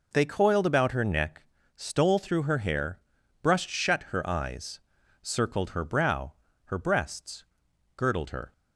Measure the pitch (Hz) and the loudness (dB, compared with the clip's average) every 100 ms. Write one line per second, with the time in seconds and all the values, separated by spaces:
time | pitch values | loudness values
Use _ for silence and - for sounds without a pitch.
0 | _ 143 147 - 208 208 185 143 127 127 | _ 0 0 4 4 6 4 2 2 0
1 | 110 78 76 - _ _ _ _ - - | 2 2 0 -6 _ _ _ _ -4 2
2 | 170 196 - 170 147 147 101 73 76 90 | 4 2 0 -2 0 -2 0 0 -2 -8
3 | _ _ _ _ 156 180 - - - 170 | _ _ _ _ 2 2 0 -4 0 0
4 | - 95 90 85 65 62 - - _ _ | -2 -4 -2 -2 -2 -8 -14 -16 _ _
5 | _ _ - - 113 104 92 87 78 127 | _ _ -6 -2 0 -2 -4 -4 -2 0
6 | 160 71 67 _ _ _ _ 95 165 185 | 0 -2 -6 _ _ _ _ -6 0 0
7 | 78 - - - _ _ _ _ _ - | -2 -12 -16 -18 _ _ _ _ _ -2
8 | 127 95 71 65 - _ _ | -2 0 -4 -8 -12 _ _